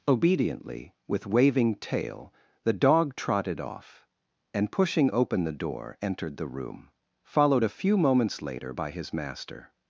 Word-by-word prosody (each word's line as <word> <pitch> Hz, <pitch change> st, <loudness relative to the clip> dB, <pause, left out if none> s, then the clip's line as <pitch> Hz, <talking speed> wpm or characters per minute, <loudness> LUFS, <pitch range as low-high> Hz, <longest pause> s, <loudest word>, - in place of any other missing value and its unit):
Obediently, 130 Hz, -, +1 dB
with -, -, -3 dB
waving 120 Hz, +1 st, +4 dB
tail, -, -, -6 dB, 0.3 s
the 115 Hz, -, +2 dB
dog 145 Hz, -, +4 dB
trotted 95 Hz, -5 st, -2 dB
off, -, -, -11 dB, 0.5 s
and 105 Hz, 0 st, 0 dB
pushing 170 Hz, -8 st, +3 dB
open 120 Hz, -7 st, +1 dB
the 80 Hz, -, -2 dB
door 75 Hz, -, -7 dB
entered 95 Hz, -7 st, -5 dB
the 80 Hz, -, -5 dB
room; 65 Hz, -1 st, -10 dB, 0.3 s
followed 145 Hz, -4 st, +4 dB
a 110 Hz, -, +3 dB
few 200 Hz, -, +1 dB
moments 130 Hz, -, +3 dB
later 65 Hz, 0 st, -7 dB
by 60 Hz, -, -5 dB
his -, -, -9 dB
master. 70 Hz, -5 st, -8 dB
110 Hz, 145 wpm, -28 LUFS, -, 0.5 s, waving